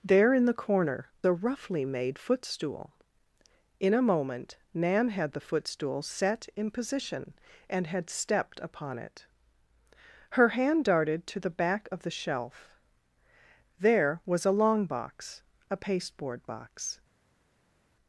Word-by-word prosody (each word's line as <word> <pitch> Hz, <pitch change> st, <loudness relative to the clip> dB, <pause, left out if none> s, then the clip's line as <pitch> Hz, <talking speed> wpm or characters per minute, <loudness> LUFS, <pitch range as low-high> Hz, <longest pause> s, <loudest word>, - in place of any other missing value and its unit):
There 200 Hz, +5 st, +8 dB
in 255 Hz, -2 st, +6 dB
the 240 Hz, -, +5 dB
corner 185 Hz, -, 0 dB, 0.2 s
a 180 Hz, -, +7 dB
roughly 185 Hz, -, -2 dB
made 130 Hz, 0 st, -3 dB
footstool. 255 Hz, +1 st, -3 dB, 0.9 s
In 195 Hz, +2 st, +4 dB
a 245 Hz, -, +5 dB
moment 145 Hz, -, 0 dB, 0.2 s
Nan 190 Hz, +8 st, +3 dB
had 165 Hz, -9 st, -2 dB
the 145 Hz, -, -7 dB
footstool 145 Hz, -2 st, -3 dB
set 200 Hz, +8 st, -1 dB
in 215 Hz, +1 st, -2 dB
position, 245 Hz, +4 st, -5 dB, 0.3 s
and 185 Hz, -3 st, -2 dB
had 180 Hz, 0 st, -4 dB
stepped -, -, -1 dB
upon -, -, -9 dB
it. -, -, -14 dB, 1.1 s
Her 240 Hz, -2 st, +8 dB
hand 275 Hz, +6 st, +2 dB
darted 160 Hz, -2 st, +3 dB
to 200 Hz, -, -6 dB
the 190 Hz, -1 st, -2 dB
back 180 Hz, +5 st, -1 dB
of 185 Hz, -1 st, -8 dB
the 170 Hz, -, -4 dB
shelf. 130 Hz, -9 st, -5 dB, 1.1 s
There 190 Hz, -7 st, +5 dB
was 175 Hz, -1 st, 0 dB
a 195 Hz, -, +6 dB
long 215 Hz, +1 st, +4 dB
box, 125 Hz, -8 st, -8 dB, 0.3 s
a 195 Hz, -, -1 dB
pasteboard 180 Hz, -10 st, -5 dB
box. -, -, -8 dB
185 Hz, 135 wpm, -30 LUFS, 155-215 Hz, 1.1 s, There